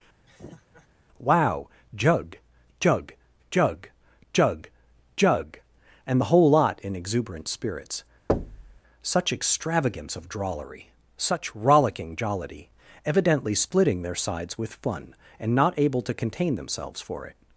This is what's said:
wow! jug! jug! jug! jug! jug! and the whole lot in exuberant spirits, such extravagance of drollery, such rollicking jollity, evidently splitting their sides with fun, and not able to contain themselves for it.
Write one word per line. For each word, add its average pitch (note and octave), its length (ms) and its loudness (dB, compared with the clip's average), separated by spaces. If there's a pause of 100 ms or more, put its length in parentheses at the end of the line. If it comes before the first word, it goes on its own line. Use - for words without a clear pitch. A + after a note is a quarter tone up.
(1160)
wow! A#2 520 2 (260)
jug! A2+ 400 0 (420)
jug! G#2+ 360 0 (360)
jug! G2+ 380 0 (460)
jug! G2 340 2 (480)
jug! F2+ 440 0 (460)
and B2+ 140 2
the B2 60 4
whole E3 260 6
lot C#3 300 4
in G2 160 -6
exuberant F#2+ 520 -6
spirits, - 540 -8 (1000)
such - 300 -2
extravagance C3+ 840 -2
of E2 100 -14
drollery, E2+ 600 -6 (300)
such - 380 -4
rollicking A2 600 2
jollity, F2 520 -6 (360)
evidently D3+ 500 2
splitting C#3+ 460 2
their F2 140 -6
sides E2+ 420 -6
with A2+ 180 -6
fun, G2 400 -6 (240)
and A2+ 160 0
not C#3 220 4
able C#3 240 0
to A#2 120 -6
contain B2+ 420 -2
themselves C#2+ 440 -10
for C#2+ 280 -10
it. - 100 -20 (200)